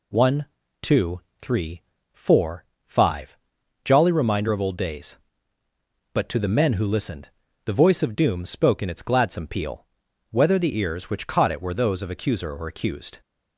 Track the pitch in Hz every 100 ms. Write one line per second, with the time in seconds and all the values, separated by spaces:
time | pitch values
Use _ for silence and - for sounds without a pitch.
0 | _ 107 127 143 143 _ _ _ - 143
1 | 87 87 _ _ - 117 80 87 _ _
2 | _ _ - 143 80 87 _ _ _ -
3 | 95 76 69 _ _ _ _ _ - 135
4 | 175 165 117 104 104 104 95 92 90 76
5 | - - _ _ _ _ _ _ _ _
6 | _ 110 98 117 98 113 160 101 104 104
7 | - 73 69 _ _ _ - 101 180 180
8 | 135 104 151 87 90 - 156 104 95 85
9 | - 123 110 - 80 101 73 60 _ _
10 | _ _ _ 110 160 190 175 104 92 85
11 | - 101 - - 120 76 90 90 120 90
12 | 90 87 - 107 82 73 82 - 107 71
13 | - - _ _ _